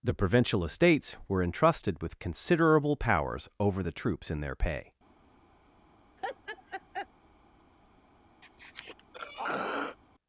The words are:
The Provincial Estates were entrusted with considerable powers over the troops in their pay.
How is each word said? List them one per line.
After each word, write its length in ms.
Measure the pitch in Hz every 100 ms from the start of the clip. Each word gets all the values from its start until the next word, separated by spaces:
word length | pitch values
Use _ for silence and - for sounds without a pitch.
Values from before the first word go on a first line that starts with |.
The 120 | 113
Provincial 500 | 92 95 120 117 104
Estates 500 | 82 - 175 151 - - -
were 160 | 95
entrusted 580 | 87 - 160 - - 80
with 160 | 80 -
considerable 800 | 92 82 - 170 165 156 147
powers 520 | 147 123 87 67 58 - _
over 240 | 104 95
the 100 | 87
troops 380 | - 113 80 -
in 100 | 78
their 160 | 71 65
pay. 380 | 90 69 - _ _ _ _ _ _ _ _ _ _ _ _ _ 440 - - - _ 392 _ 381 - _ _ _ _ _ _ _ _ _ _ _ _ _ - _ - - - - _ - - - - - - - - - _ _